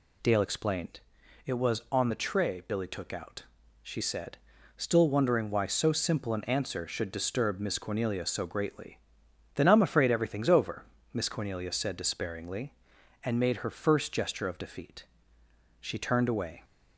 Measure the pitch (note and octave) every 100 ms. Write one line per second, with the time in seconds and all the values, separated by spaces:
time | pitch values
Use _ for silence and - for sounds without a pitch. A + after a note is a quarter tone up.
0 | _ _ - A2 G2 - G#2+ F#2 E2+ -
1 | _ _ - - - B2 B2 A2 - C3
2 | B2 G#2+ - G3 D3 F2+ - G2+ F#2 -
3 | F2+ F2 - - - _ - _ - -
4 | - F#2 - - _ - - - - E3+
5 | E3 C#3 C3 A#2 G#2+ G2+ F#2+ - D#3 D3+
6 | - D#3 A#2 A2 G#2+ C3+ B2+ F2+ E2+ -
7 | G2+ G2 - - A2 F#2+ G#2 - - G#2+
8 | A2+ F#2+ E2 - F2 G#2 G2+ - F2 -
9 | _ _ _ _ _ - D3 A3 G3 D#3
10 | C3 A2+ A2+ G#2 A#2+ E3+ G2+ - - -
11 | _ A#2 - - G2+ F#2 F2+ - G#2 F2+
12 | F2+ - F2+ E2 E2+ F#2+ C#3+ _ _ -
13 | - _ B2+ A#2+ B2 A#2 A#2 - - D3+
14 | - - G2+ - G2 - - - D#2+ -
15 | - _ _ - _ _ _ _ - A2
16 | - B2 B2 A2 E2+ - - _ _